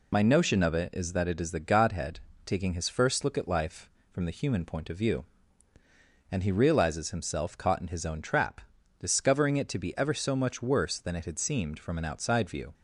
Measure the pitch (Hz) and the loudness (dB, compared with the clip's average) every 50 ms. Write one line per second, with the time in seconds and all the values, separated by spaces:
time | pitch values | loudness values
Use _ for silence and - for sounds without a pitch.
0 | _ _ - 104 104 113 135 165 170 - 120 98 90 82 80 82 87 - - 90 | _ _ 2 4 6 6 6 6 4 4 4 4 4 4 2 0 -2 -2 -4 -6
1 | 90 85 87 90 87 87 87 80 87 80 87 80 78 - 104 107 113 110 101 87 | -6 -2 -2 0 0 0 0 -2 -4 -4 -4 -6 0 2 4 4 4 4 2 -2
2 | - 85 92 - - - - - - - 107 87 98 92 85 87 - - - - | -6 -6 -8 -12 -18 -20 -20 -20 -6 -4 -4 -2 -2 -2 -2 -2 -6 -4 0 2
3 | 123 127 - - - 143 - - - - 90 82 78 80 - - - _ _ _ | 2 2 2 0 -4 -2 -2 -2 -2 0 0 0 0 -2 -8 -14 -20 _ _ _
4 | _ _ _ - 90 85 - - - 143 123 90 82 - - 80 78 - 82 92 | _ _ _ -4 -4 -4 -4 -4 -2 0 0 0 -2 -4 -8 -8 -8 -8 -6 -2
5 | 110 113 87 64 - _ _ _ _ _ _ _ _ _ _ - _ _ _ _ | 0 0 0 -2 -4 _ _ _ _ _ _ _ _ _ _ -20 _ _ _ _
6 | _ _ _ _ _ _ 95 95 90 104 92 95 127 156 160 120 87 82 78 82 | _ _ _ _ _ _ -4 -2 0 2 4 4 4 6 6 6 4 4 2 -2
7 | 78 - - 85 82 - - 78 78 87 - - - 101 92 - - 82 92 82 | -6 -6 -6 -6 -6 -4 -4 -4 -4 -4 -6 -2 0 0 0 0 -2 -6 -6 -6
8 | - 82 78 80 - - - 151 - - - - - _ _ _ _ _ _ _ | -4 -4 -6 -6 -6 -2 0 0 0 -2 -6 -16 -20 _ _ _ _ _ _ _
9 | - - - - - 135 135 143 151 143 143 143 131 - - 95 - - - - | -4 -2 -2 2 4 4 4 4 4 2 2 0 -2 -2 -4 -4 -4 -4 -2 -2
10 | 135 147 135 - - 147 135 131 131 123 - - 120 123 139 117 80 - - - | 0 0 0 -2 -2 -2 0 0 0 -2 -2 -4 -2 0 2 2 2 0 -4 -6
11 | _ 90 87 85 - 90 78 - - - 151 127 85 76 78 - - - 87 82 | _ -6 -6 -4 -6 -6 -6 -4 -4 -2 -2 -2 -2 -2 -6 -8 -6 -4 -4 -2
12 | 80 78 73 - - - 117 120 104 - - 71 62 67 - _ | -2 -4 -6 -4 -2 0 2 2 0 -2 -4 -8 -8 -8 -14 _